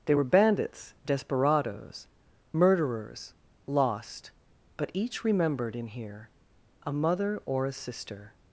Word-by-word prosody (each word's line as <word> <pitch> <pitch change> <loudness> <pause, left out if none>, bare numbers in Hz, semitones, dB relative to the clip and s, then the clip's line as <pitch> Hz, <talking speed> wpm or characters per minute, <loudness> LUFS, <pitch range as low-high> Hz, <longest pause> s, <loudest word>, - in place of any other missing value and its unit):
They 150 - +4
were 145 -1 +4
bandits, 205 +9 +3
desperados, 140 +1 0 0.5
murderers, 160 - +2 0.3
lost, 135 -6 -1 0.5
but - - -4
each 230 +5 -4
remembered 155 - +1
in 120 -1 -7
here 110 -1 -12 0.6
a 145 - -3
mother 180 +8 0
or 135 0 -1
a 135 - -3
sister. 110 -6 -11
140 Hz, 115 wpm, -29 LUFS, 120-175 Hz, 0.6 s, They